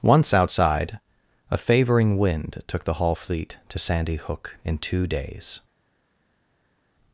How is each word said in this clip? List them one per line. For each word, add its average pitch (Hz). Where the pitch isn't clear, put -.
Once 147
outside, 82
a 120
favoring 120
wind 87
took -
the 85
hall 85
fleet -
to -
Sandy 82
Hook -
in 80
two 92
days. -